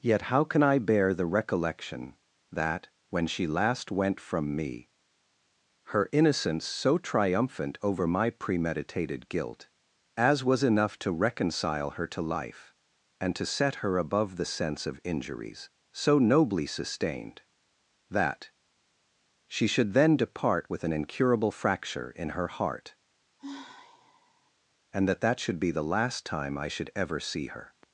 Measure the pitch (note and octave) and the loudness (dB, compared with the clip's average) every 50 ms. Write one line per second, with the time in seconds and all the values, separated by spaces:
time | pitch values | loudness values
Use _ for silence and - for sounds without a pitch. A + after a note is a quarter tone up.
0 | - A#2+ A2 G2+ - - A#2+ C#3 D#3 D3+ - D#3 D3 C#3 C#3 C#3 G#2+ F#2+ A2 G#2 | 4 4 2 2 2 2 2 2 2 4 4 4 6 6 4 4 4 4 4 6
1 | F#2+ F#2+ F#2+ E2+ F2+ E2+ F2 G#2+ G#2+ - - F2 E2 E2 D#2 - - - C#2 B1 | 6 4 4 2 0 2 2 0 0 2 0 0 0 0 -2 -6 -10 -10 -10 -10
2 | B1 C2+ - _ _ _ _ _ _ _ - - D#2+ D#2+ E2 F2+ - _ _ _ | -10 -12 -14 _ _ _ _ _ _ _ -4 -2 -2 -2 -2 -4 -8 _ _ _
3 | _ _ - F2 E2+ D#2+ - - F2+ D#2 D2+ F2 G2+ A2+ B2+ - - - G2+ F#2 | _ _ -2 -2 0 0 0 -2 -2 0 0 2 2 2 0 -2 -6 -4 -2 0
4 | F#2+ G2 F#2+ - - - - E2 D2+ D2 D2 D#2 D#2+ C2+ A#1+ A#1+ B1 _ _ _ | 0 0 0 -4 -6 -4 -2 -2 -2 -2 -2 -2 -4 -4 -8 -10 -14 _ _ _
5 | _ _ _ _ _ _ _ _ _ _ _ _ _ _ _ _ _ - - G#2+ | _ _ _ _ _ _ _ _ _ _ _ _ _ _ _ _ _ -2 0 0
6 | G2 - - D3 D#3+ D#3 C#3 - - F2+ D#2+ D#2+ - - - - - B2+ D3+ F3+ | 0 2 4 4 6 6 4 2 0 0 -2 -2 -4 -6 -8 0 2 2 2 2
7 | - - - A2+ G#2 F#2+ F2+ G2+ B2+ C3+ - - D2+ C#2 C#2 - - G2+ G2 F2 | -2 0 0 2 2 4 2 2 0 0 -2 -6 -6 -6 -6 -2 -2 -2 0 2
8 | F2+ E2 F2 F#2+ A2 A#2 A2+ _ - - F#2 F2 E2 E2 D#2 D2+ D2 - - F#2 | 0 0 2 2 0 -2 -2 _ -4 -2 0 0 0 0 -2 -4 -6 -6 -4 -4
9 | E2 C#2+ D2 B1 B1 _ - F2 C#2 A#1 A#1 - - _ _ _ _ _ _ _ | -4 -4 -6 -8 -8 _ -4 -4 -4 -4 -8 -14 -20 _ _ _ _ _ _ _
10 | _ _ _ - A#2 C3+ D3 C3+ B2+ B2+ C3 A#2 C#3 B2+ G#2+ G#2 G#2+ G#2 - _ | _ _ _ 2 4 4 4 4 4 2 2 4 4 4 4 4 4 2 0 _
11 | - G#2 F2 D#2+ G2 A#2 - - A2+ E2+ - - - E2 D#2 D2+ C#2+ C#2+ - - | -4 -2 0 2 0 0 0 0 -2 -2 -2 -2 -2 -2 -2 -2 -4 -6 -4 -6
12 | E2+ - - - E2+ D#2+ E2 D#2+ C2 A1+ - - - - _ _ _ _ _ _ | -6 -6 -4 -6 -4 -4 -4 -4 -6 -8 -14 -18 -20 -20 _ _ _ _ _ _
13 | _ _ _ _ F#2+ F#2 F2+ - F#2 - - - C#3+ C#3 C3 - - G2+ F#2 F#2 | _ _ _ _ -2 -2 -2 -2 -4 -6 -2 0 0 0 0 -2 -2 0 0 0
14 | E2+ D2+ G2 G#2 A2 F#2+ F#2 E2+ E2+ - - - F#2 D#2 D2+ - - E2 D2 C#2+ | 0 0 0 0 0 -2 -4 -6 -6 -6 -4 -4 -4 -4 -4 -4 -6 -8 -8 -6
15 | _ F2+ E2 C#2+ B1+ C#2+ C2 A1+ A1+ G#1+ G1+ - - - _ _ _ _ _ - | _ -4 -4 -4 -4 -6 -8 -8 -10 -12 -12 -16 -20 -20 _ _ _ _ _ -2
16 | - D3 D3 D3 B2+ G#2+ C3 D#3+ D#3+ A2 G2+ E2+ D2 - - - C#2 - - - | 2 4 6 6 6 6 6 6 4 4 2 -2 -2 -4 -6 -8 -8 -8 -4 -4
17 | - E2+ C#2+ B1 A1+ A1 - - _ _ _ _ _ _ _ _ _ _ _ _ | -4 -4 -4 -6 -10 -14 -16 -20 _ _ _ _ _ _ _ _ _ _ _ _
18 | _ _ F#2 G2+ F2 C#2 - _ - - _ _ _ _ _ _ _ _ _ _ | _ _ 0 0 0 0 -2 _ -14 -20 _ _ _ _ _ _ _ _ _ _
19 | _ _ _ _ _ _ _ _ _ _ - - A#2+ G#2 - - A#2+ G2+ G2 C3 | _ _ _ _ _ _ _ _ _ _ -2 -2 0 2 2 2 0 4 4 6
20 | D3+ D#3+ D#3 B2 A#2 - _ - - B2 F#2+ E2 - _ F2+ - - E2 D#2+ D2+ | 6 6 6 4 2 -2 _ -2 0 0 0 0 -2 _ -6 -4 -2 -2 0 0
21 | D2 - - - C3+ B2+ B2 A2 A2+ G#2 - - - G#2+ F#2+ - - - - C2+ | -2 -4 0 0 4 4 4 2 2 -2 -2 0 0 0 0 0 -4 -8 -8 -8
22 | B1 B1 - - E2+ D2+ C#2 F2+ F2 E2+ - - G#2+ D#2+ A#1+ - _ - - _ | -8 -10 -10 -8 -8 -6 -4 -4 -4 -4 -2 -2 -2 -2 -2 -6 _ -20 -20 _
23 | _ _ _ _ _ _ _ _ - C#4 C#4 C#4 - - - - - - - _ | _ _ _ _ _ _ _ _ -14 -14 -14 -14 -14 -18 -20 -20 -20 -20 -20 _
24 | _ _ _ _ _ _ _ _ _ _ _ _ _ _ _ _ _ _ - G2+ | _ _ _ _ _ _ _ _ _ _ _ _ _ _ _ _ _ _ -2 0
25 | G2 F#2+ F#2 - - A2+ A#2+ - - - G2 D#2+ F#2+ F2 D2 D#2 D2+ D#2 F2+ G#2+ | 2 2 2 2 2 0 0 0 -2 -4 -2 0 0 0 0 0 -2 0 0 0
26 | A2+ B2+ B2+ - _ - F#2 D#2 C#2 C#2 C#2+ C#2+ D2 D2 - - D#2+ - _ G2+ | 0 -2 -4 -8 _ -6 -6 -4 -4 -4 -4 -6 -6 -6 -6 -6 -8 -8 _ -6
27 | F#2 D2 D#2+ C#2+ - - - D#2+ C#2 B1+ - - - - _ _ - _ | -4 -4 -4 -6 -6 -6 -6 -6 -6 -6 -10 -14 -16 -18 _ _ -20 _